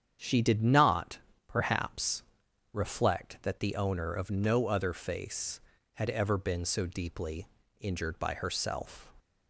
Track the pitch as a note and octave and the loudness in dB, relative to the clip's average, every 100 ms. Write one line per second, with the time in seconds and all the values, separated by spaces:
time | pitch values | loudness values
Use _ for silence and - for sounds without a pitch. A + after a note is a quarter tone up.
0 | _ _ - B2 A#2 A2 A2+ C#3+ C#3+ F2 | _ _ 0 2 4 4 6 8 6 4
1 | - - - _ _ - - A2 - - | -4 -16 -20 _ _ -2 0 -2 -2 -6
2 | - - _ _ _ _ _ - G2 - | -6 -6 _ _ _ _ _ -4 -4 2
3 | A2+ E2+ - - - - G2+ G#2 G2+ F2+ | 2 2 -6 -6 -6 -2 -2 0 0 0
4 | E2 F2+ F#2+ G2 G#2+ A#2+ G#2+ G2+ F#2 E2+ | -2 -4 -2 0 2 2 2 0 0 -4
5 | - F2+ F#2+ - - - - _ _ - | -6 -6 -6 -8 -8 -10 -18 _ _ -4
6 | A2 A#2 G2+ G2 F#2+ F2 E2+ - F2 - | -2 0 0 0 0 -2 -2 -2 -2 -4
7 | E2+ - E2 D#2+ - _ _ _ G#2 F2 | -6 -4 -6 -6 -10 _ _ _ -6 -2
8 | E2 D#2+ E2 D#2+ F#2 - - - - - | -4 -4 -4 -4 -4 -4 -4 -4 -8 -14
9 | - - _ _ | -20 -20 _ _